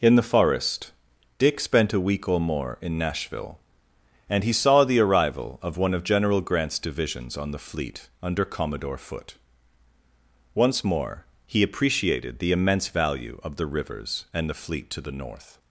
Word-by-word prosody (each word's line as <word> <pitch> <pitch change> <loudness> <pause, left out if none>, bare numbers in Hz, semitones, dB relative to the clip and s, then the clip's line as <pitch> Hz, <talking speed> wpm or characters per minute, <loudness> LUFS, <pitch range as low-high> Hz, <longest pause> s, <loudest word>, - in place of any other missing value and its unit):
IN 115 0 +8
THE 120 - +7
FOREST - - +2 0.5
Dick 145 +2 +4
spent 110 -1 +4
a 100 - +3
week 100 +1 -1
or 90 -2 +2
more 70 -7 -3
in 85 -2 -4
Nashville 80 -2 -5 0.7
and 100 -1 +1
he 115 +2 +1
saw 140 +5 +7
the 130 -3 +3
arrival 95 -3 +2
of - - -6
one 95 0 +1
of 90 -1 -2
General 100 0 +3
Grant's 80 -4 -1
divisions - - -5
on 75 0 -6
the 75 - -8
fleet - - -9 0.2
under 90 +2 0
Commodore 75 -6 -5
Foote. - - -13 1.2
Once 125 +2 +3
more 90 -6 -3 0.2
he 105 - +1
appreciated 130 - +1
the 90 - 0
immense 95 +1 +2
value 70 -5 -2
of 75 -3 -9
the 85 - -2
rivers 75 0 -5
and 80 -2 -2
the 75 - -5
fleet - - -7
to - - -6
the - - -9
North. 70 -2 -12
90 Hz, 170 wpm, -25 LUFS, 75-105 Hz, 1.2 s, IN